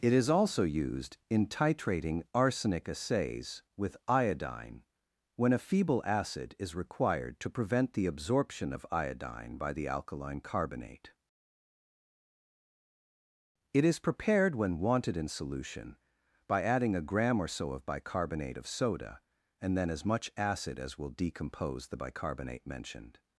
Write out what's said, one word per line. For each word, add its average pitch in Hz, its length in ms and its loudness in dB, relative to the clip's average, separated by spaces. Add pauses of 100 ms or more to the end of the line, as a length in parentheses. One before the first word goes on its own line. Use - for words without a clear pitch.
It 120 120 6
is 127 180 6
also 185 320 4
used 69 540 0 (120)
in 107 160 6
titrating 87 760 0 (100)
arsenic 120 560 2
assays 69 720 -4 (160)
with 101 200 -2 (100)
"iodine" 67 720 0 (540)
when 123 180 6
a 120 60 4
feeble 170 480 2
acid 95 500 -2
is 92 160 -6
required 85 680 0
to - 100 -4
prevent 123 420 0
the 95 140 2
absorption 78 680 0
of 67 220 -8
iodine 62 640 -4
by 73 160 -2
the 71 160 -4
alkaline 69 500 -4
carbonate. 64 720 -6 (2500)
It 139 120 6
is 165 140 6
prepared 190 560 4
when 95 240 2
wanted 117 380 2
in 78 120 0
solution, 67 680 -6 (500)
by 98 140 2
adding 117 340 2
a 90 60 2
gram 107 400 2
or 80 80 -2
so 78 220 -4
of 67 160 -6
bicarbonate 73 720 -2
of 62 80 -12
soda 65 540 -4 (420)
and 95 120 2
then 92 140 2
as 78 160 -4
much 113 320 0
acid 95 420 -4
as 67 200 -8
will 71 100 -6
decompose 73 760 -4
the - 100 -10
bicarbonate 65 720 -8
mentioned. 60 540 -12 (180)